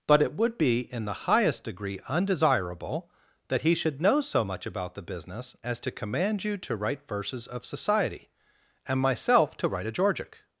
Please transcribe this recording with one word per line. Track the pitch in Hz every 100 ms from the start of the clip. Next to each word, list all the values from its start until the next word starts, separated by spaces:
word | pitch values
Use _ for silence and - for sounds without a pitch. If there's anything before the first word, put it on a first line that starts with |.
| -
But | 147
it | 147
would | 151 226 226
be | 143 120 123
in | 120
the | 104 98 -
highest | 220 196 -
degree | - 92 98 98 -
undesirable | 147 196 165 151 120 90 87 85 143 - _ _ _ _
that | 131
he | 156
should | 170 160 139
know | 180 285
so | - 131
much | 98 92
about | - 95 90
the | -
business | 87 87 82 101 - -
as | 120 120
to | 131
command | - 107 127 196 208
you | 214 208
to | -
write | 107 104 143 -
verses | 104 98 127 -
of | 123
society, | - 143 - 214 135 87 - _ _ _ _ _ -
and | 131
myself | 135 127 - 247 156 -
to | 131
write | 92 104
a |
Georgic. | 110 196 165 - - _ _